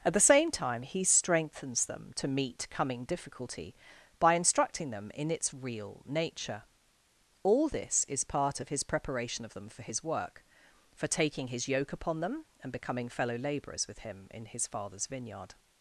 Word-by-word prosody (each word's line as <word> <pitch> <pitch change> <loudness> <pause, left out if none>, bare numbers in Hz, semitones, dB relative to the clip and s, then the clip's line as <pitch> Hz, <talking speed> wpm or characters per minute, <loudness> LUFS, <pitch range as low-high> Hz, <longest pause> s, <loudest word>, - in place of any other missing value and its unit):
At - - +3
the 205 - +4
same 290 - +10
time 120 - -2
he 160 +9 -4
strengthens 155 - +5
them - - -12
to - - -2
meet 135 -2 -3
coming 130 -7 -3
difficulty, 140 -7 -8 0.4
by 165 0 +8
instructing 175 - +3
them 105 -2 -10
in 150 +3 -4
its 165 - 0
real 115 -7 -10
nature. 160 +4 -4 0.8
All 240 +12 +5
this - - +2
is 135 -2 0
part 140 -2 -1
of 125 - -9
his 145 -2 0
preparation 120 -7 -4
of 110 - -16
them 100 +3 -13
for - - -16
his - - -3
work, - - -5 0.5
for - - -3
taking 145 -4 0
his 125 0 -4
yoke 135 +3 -1
upon 165 -2 -4
them, 295 - -4 0.2
and 130 - -9
becoming 125 0 -5
fellow 120 -1 -2
labourers 145 +2 -3
with 100 0 -16
him 95 -1 -13
in 115 0 -13
his 115 +2 -2
father's 100 0 -6
vineyard. 110 -8 -11
135 Hz, 175 wpm, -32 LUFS, 120-160 Hz, 0.8 s, same